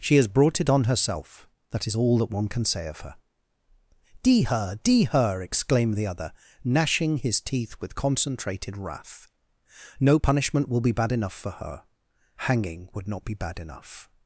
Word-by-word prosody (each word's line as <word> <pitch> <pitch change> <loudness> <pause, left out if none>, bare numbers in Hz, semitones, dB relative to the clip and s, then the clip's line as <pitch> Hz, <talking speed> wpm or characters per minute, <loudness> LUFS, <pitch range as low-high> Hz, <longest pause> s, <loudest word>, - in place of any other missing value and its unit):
She 150 - +4
has 135 -4 +7
brought 140 - +4
it 175 - -1
on 135 -2 +4
herself; 120 -4 -1 0.2
that - - -4
is 110 - -3
all 120 +1 +3
that 115 0 -1
one 105 +1 -2
can 115 +3 -4
say 90 -5 0
of 75 - -12
her." - - -15 1.1
"D 255 -3 +6
her! 105 -5 -3
d 245 -2 +6
her!" 115 - +1
exclaimed 120 - +1
the 105 0 -2
other, 85 -5 -8 0.3
gnashing 155 +3 +2
his 120 -6 0
teeth 120 0 -6
with 95 +3 -11
concentrated 120 - -2
wrath. 95 -1 -12 0.7
"No 140 +3 +6
punishment 145 -1 +1
will 120 -1 0
be 120 0 +2
bad 115 +1 -1
enough 110 -7 -2
for - - -9
her. - - -12 0.6
Hanging 90 -8 -2
would 105 -1 -10
not 105 -3 -7
be 110 - -6
bad 90 -2 -9
enough." 80 -6 -15
115 Hz, 175 wpm, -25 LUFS, 100-135 Hz, 1.1 s, has